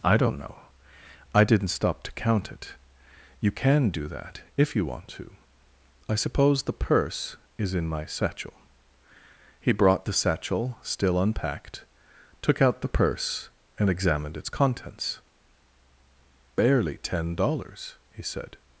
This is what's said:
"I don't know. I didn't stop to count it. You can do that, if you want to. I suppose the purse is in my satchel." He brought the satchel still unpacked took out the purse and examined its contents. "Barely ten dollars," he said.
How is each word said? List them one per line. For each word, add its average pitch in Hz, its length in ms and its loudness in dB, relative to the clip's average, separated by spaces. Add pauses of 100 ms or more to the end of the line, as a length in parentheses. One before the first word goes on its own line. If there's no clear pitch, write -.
"I 101 140 6
don't 120 200 2
know. - 200 -12 (760)
I 104 100 8
didn't 101 260 4
stop - 340 -2
to - 80 -10
count - 400 0
it. - 240 -16 (640)
You 104 120 2
can 135 380 2
do 80 180 -4
that, - 340 -12 (160)
if 147 180 2
you 95 100 2
want 62 240 -8
to. - 260 -14 (760)
I 107 60 2
suppose 139 480 2
the 117 100 -4
purse - 640 -2 (200)
is 95 160 -2
in 85 140 0
my 78 180 -4
satchel." - 480 -6 (1040)
He - 120 0
brought 95 340 6
the 101 80 -2
satchel 98 680 -2
still 90 400 0
unpacked 92 640 -4 (560)
took - 200 0
out 131 200 2
the 139 60 -6
purse - 640 -2 (280)
and 101 120 2
examined 82 460 0
its 82 140 -10
contents. - 720 -4 (1300)
"Barely 104 420 2
ten 85 380 -4
dollars," - 600 -4 (140)
he - 120 -14
said. - 340 -10 (240)